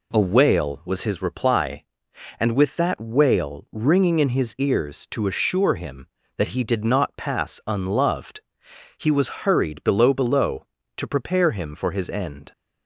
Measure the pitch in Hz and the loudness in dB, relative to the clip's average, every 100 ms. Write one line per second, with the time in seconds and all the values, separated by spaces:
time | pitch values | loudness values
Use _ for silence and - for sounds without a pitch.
0 | _ 113 92 107 143 92 73 71 - 92 | _ 0 4 4 6 4 0 -6 -4 -4
1 | 110 92 90 - 131 113 73 71 _ _ | -2 -2 -4 -2 0 0 -2 -8 _ _
2 | _ - - - 117 117 143 - 170 - | _ -20 -20 -2 0 2 2 2 -2 -2
3 | 113 120 143 104 73 73 - 107 120 185 | -2 2 4 4 0 -8 -12 -2 2 4
4 | 185 165 139 127 120 - 139 110 73 - | 4 2 2 0 -2 -2 0 0 -2 -6
5 | - - 101 - - 185 190 98 82 69 | -6 -2 -2 0 -2 0 0 0 -6 -10
6 | - _ _ - - 123 113 113 110 131 | -18 _ _ -4 -2 -2 0 0 2 2
7 | 139 - - 117 80 - - 101 92 107 | 0 -4 -6 -4 -4 -8 -6 -4 0 0
8 | 139 71 - - _ _ _ - - _ | 0 -2 -8 -20 _ _ _ -20 -20 _
9 | 151 143 135 - 202 165 85 76 - 101 | 0 2 0 -2 0 2 0 -2 0 4
10 | 123 135 123 139 92 67 _ _ _ - | 4 4 0 2 0 -2 _ _ _ -10
11 | - 139 - 185 175 104 80 76 90 95 | -4 -4 -2 0 0 0 -6 -4 -2 -2
12 | 87 95 87 71 69 _ _ _ | -4 -4 -6 -8 -16 _ _ _